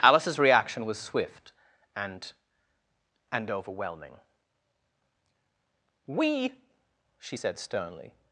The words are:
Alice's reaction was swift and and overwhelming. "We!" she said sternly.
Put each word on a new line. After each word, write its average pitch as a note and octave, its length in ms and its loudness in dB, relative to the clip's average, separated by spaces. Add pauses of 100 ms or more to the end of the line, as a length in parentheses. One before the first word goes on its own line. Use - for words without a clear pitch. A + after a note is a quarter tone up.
Alice's D3+ 380 6
reaction B2+ 460 4
was A2 120 -4
swift - 560 -6 (420)
and G2 380 -8 (1000)
and A2+ 180 -4
overwhelming. F#2 640 -8 (1900)
"We!" C4 480 0 (640)
she - 180 -10
said F#2+ 240 -4
sternly. F2 560 -8 (180)